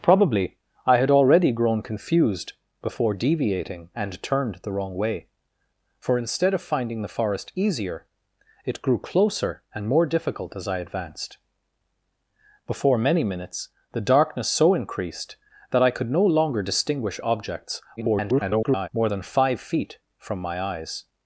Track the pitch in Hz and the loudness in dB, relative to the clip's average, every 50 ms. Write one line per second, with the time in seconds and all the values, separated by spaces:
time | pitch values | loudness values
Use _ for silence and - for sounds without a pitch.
0 | - - 185 190 208 151 113 98 92 90 _ _ _ _ _ _ _ 127 127 123 | 6 6 6 6 6 4 4 0 0 -2 _ _ _ _ _ _ _ 4 4 4
1 | 131 135 143 139 139 127 151 180 180 139 117 113 117 113 113 110 107 - 110 101 | 6 4 6 6 8 8 6 6 6 2 2 2 2 2 2 0 -2 -4 -8 -8
2 | - - - 170 156 113 98 90 - - - _ _ _ _ _ - - - - | -2 0 2 4 4 4 0 -2 -8 -12 -16 _ _ _ _ _ -8 -8 -4 -2
3 | 120 110 104 92 113 135 165 156 139 107 95 92 82 - 95 87 85 85 _ 120 | -2 -2 0 0 0 0 0 2 0 0 0 -2 -4 -6 -10 -12 -14 -14 _ -6
4 | 104 101 90 - - - 135 139 135 117 92 - - 107 98 98 98 98 92 90 | -6 -6 -6 -10 -4 -2 0 0 0 -2 -6 -6 -8 -6 -4 -4 -4 -4 -2 -2
5 | 104 113 104 85 _ _ _ _ _ _ _ _ _ _ _ _ _ _ _ _ | -2 -2 -2 -6 _ _ _ _ _ _ _ _ _ _ _ _ _ _ _ _
6 | - - 127 123 120 113 - - 180 190 190 185 - - 151 135 123 113 117 110 | -2 0 0 0 0 -4 -2 0 0 0 0 -2 -2 -2 -2 -2 -2 -4 -6 -6
7 | 104 - - - 113 104 101 95 - - _ 180 196 214 165 120 101 90 85 80 | -6 -6 -2 -2 0 0 0 -2 -6 -8 _ -2 0 0 0 -2 -4 -4 -6 -8
8 | _ _ _ _ _ _ _ _ _ _ _ _ _ - 120 - - 135 123 110 | _ _ _ _ _ _ _ _ _ _ _ _ _ -6 -6 -2 0 0 0 0
9 | - - - 175 208 214 - - - 90 85 - _ _ _ 107 101 107 127 160 | -2 0 2 2 2 2 0 -2 -4 -4 -4 -8 _ _ _ -6 -4 0 2 2
10 | 170 143 165 165 - - 113 - 95 85 - 98 90 101 95 92 87 87 - 95 | 2 2 0 -2 -2 -4 -6 -6 -10 -10 -8 -8 -6 -4 -4 -4 -6 -6 -6 -6
11 | 87 80 78 - - - - _ _ _ _ _ _ _ _ _ _ _ _ _ | -6 -8 -10 -14 -14 -14 -14 _ _ _ _ _ _ _ _ _ _ _ _ _
12 | _ _ _ _ _ _ _ _ _ _ _ _ _ - - - - 139 127 113 | _ _ _ _ _ _ _ _ _ _ _ _ _ -6 -6 0 2 2 4 4
13 | 113 139 170 175 127 101 92 90 90 - - - - - _ _ _ _ - 117 | 2 2 2 2 0 0 -2 -4 -8 -10 -10 -12 -14 -14 _ _ _ _ -8 -4
14 | 104 123 127 143 151 - - 127 110 - - - 151 175 190 151 104 - - - | 2 4 6 6 4 2 -2 -6 -4 -4 0 4 4 4 4 2 -2 -6 -6 -6
15 | 92 85 - - - - - _ _ _ _ - - _ - 123 123 127 123 - | -6 -6 -6 -10 -14 -14 -16 _ _ _ _ -20 -8 _ 2 4 4 2 2 0
16 | 123 113 131 165 208 196 160 156 160 156 123 110 95 98 95 - - - 147 139 | -4 0 2 2 2 4 4 2 2 0 -2 -4 -2 -2 -2 -2 -2 -2 -2 -2
17 | 113 101 - - - 117 117 110 - - 87 - _ - - - _ _ - 113 | -2 -4 -6 -4 -2 -2 -2 -2 -2 -8 -8 -10 _ -12 -12 -12 _ _ -12 -4
18 | 110 110 107 101 104 98 123 139 101 95 104 110 110 - 131 98 95 - - 113 | 0 2 2 2 2 2 0 0 2 0 0 0 2 2 0 0 0 -4 -2 0
19 | 113 107 104 98 90 - - 135 131 135 127 - - - - 156 104 - - _ | 0 0 -2 -4 -6 -2 0 2 2 2 0 -4 -4 -4 -2 -2 -2 -4 -10 _
20 | _ _ _ _ - - 107 92 90 85 87 90 95 98 92 80 80 - - - | _ _ _ _ -8 -8 -6 -6 -4 -6 -4 -4 -4 -4 -6 -8 -8 -10 -12 -14
21 | - _ _ _ _ | -14 _ _ _ _